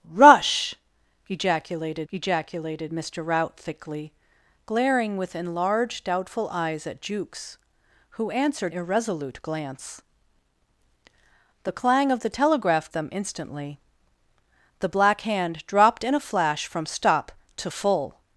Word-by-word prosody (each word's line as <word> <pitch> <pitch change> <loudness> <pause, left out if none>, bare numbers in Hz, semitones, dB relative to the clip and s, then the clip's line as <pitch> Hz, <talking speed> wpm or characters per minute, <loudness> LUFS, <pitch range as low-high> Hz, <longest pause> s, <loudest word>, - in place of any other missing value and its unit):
"Rush!" 275 - +9 0.5
ejaculated 160 -3 -3
ejaculated 160 -3 -4
Mister 165 0 -7
Rout 165 0 -1
thickly, 155 -1 -10 0.5
glaring 235 -2 +1
with 185 -1 -5
enlarged, 180 +8 -2
doubtful 185 +5 -3
eyes 160 -3 -4
at - - -9
Jukes, 205 -1 -8 0.5
who 225 -2 -5
answered 245 - -1
irresolute 175 - -4
glance. 150 -4 -8 1.6
The 185 - -3
clang 260 +5 +3
of 250 - +1
the 225 - -3
telegraph 225 - +2
them 160 -2 -5
instantly. 145 -7 -8 1.0
The 190 - -2
black 200 +2 +4
hand 175 -7 -3
dropped 215 +3 +5
in 260 +5 0
a 295 - +1
flash 160 - 0
from 165 -3 -6
STOP - - +1 0.3
to - - -6
FULL. - - -1
180 Hz, 115 wpm, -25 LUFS, 160-220 Hz, 1.6 s, Rush